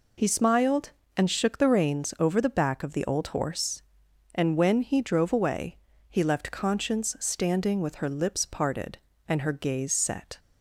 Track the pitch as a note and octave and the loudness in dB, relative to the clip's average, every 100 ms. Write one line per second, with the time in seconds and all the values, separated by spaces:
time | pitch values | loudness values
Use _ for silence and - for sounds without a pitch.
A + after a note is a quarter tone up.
0 | _ - G#3 - A#3 A#3 B3+ C#4+ - _ | _ -2 -2 2 2 4 4 2 -2 _
1 | _ - F#3 - A3+ - C#4 A#3 D3+ C#3+ | _ 0 0 2 0 2 4 4 4 0
2 | C#3+ - D#3+ G3 B3+ - C#3+ C3+ D3 D3 | -4 0 2 2 0 2 0 -2 -6 -4
3 | - C#3 D#3+ E3 D#3 - - - _ _ | -2 -2 -2 -4 -4 -4 -6 -8 _ _
4 | _ _ _ - E3 D#3 F3 A3+ B3 C4+ | _ _ _ 0 2 4 4 2 2 0
5 | A#3+ E3 E3+ A#3+ E3+ - - - _ _ | 2 0 2 2 0 -2 -8 -12 _ _
6 | _ G3+ D#3 D3 - - G3 G3+ - A3 | _ 0 0 0 -4 -4 -2 -2 -2 -4
7 | A3 - - - F3+ F#3 G3 G3+ D#3 - | -4 -6 -6 -2 0 0 0 -2 -4 -4
8 | D3 C#3+ F3+ - F#3 - D3 C3 - - | -6 -2 -4 -2 -6 -2 -2 -2 -8 -12
9 | _ _ - D#3 D3 C#3+ C#3+ C3 C3+ - | _ _ -4 -2 -2 -2 -2 -2 -2 -2
10 | - - - - _ _ | -2 -6 -10 -18 _ _